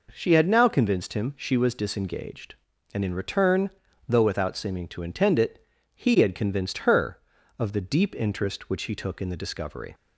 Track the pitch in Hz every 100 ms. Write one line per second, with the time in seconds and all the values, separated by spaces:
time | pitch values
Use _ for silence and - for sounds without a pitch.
0 | - - - 160 165 220 240 - 104 95
1 | - 110 120 143 - 123 123 - 104 -
2 | 95 69 - - - - _ _ _ 104
3 | 95 90 - - 185 185 196 _ _ _
4 | - 120 107 98 92 - 101 92 85 -
5 | 85 - 208 135 113 - _ _ _ _
6 | 240 214 104 90 101 98 92 - - 175
7 | 64 - _ _ _ - 110 104 92 151
8 | 202 - 110 98 98 - - 95 - 104
9 | 98 - 92 87 92 - 76 60 50 -
10 | _